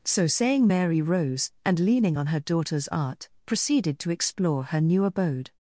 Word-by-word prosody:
So 190 Hz, -, +2 dB
saying 245 Hz, -, +3 dB
Mary 180 Hz, -5 st, +2 dB
rose, 155 Hz, -5 st, -1 dB
and 190 Hz, -3 st, +2 dB
leaning 195 Hz, -2 st, +2 dB
on 145 Hz, 0 st, -2 dB
her 155 Hz, 0 st, -1 dB
daughter's 155 Hz, -1 st, -2 dB
art, 135 Hz, -4 st, -5 dB, 0.2 s
proceeded 225 Hz, -, 0 dB
to 170 Hz, -, -3 dB
explore 170 Hz, -5 st, -1 dB
her 155 Hz, +3 st, -3 dB
new 175 Hz, +5 st, +3 dB
abode. 175 Hz, -10 st, -2 dB
170 Hz, 170 wpm, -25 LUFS, 150-195 Hz, 0.2 s, saying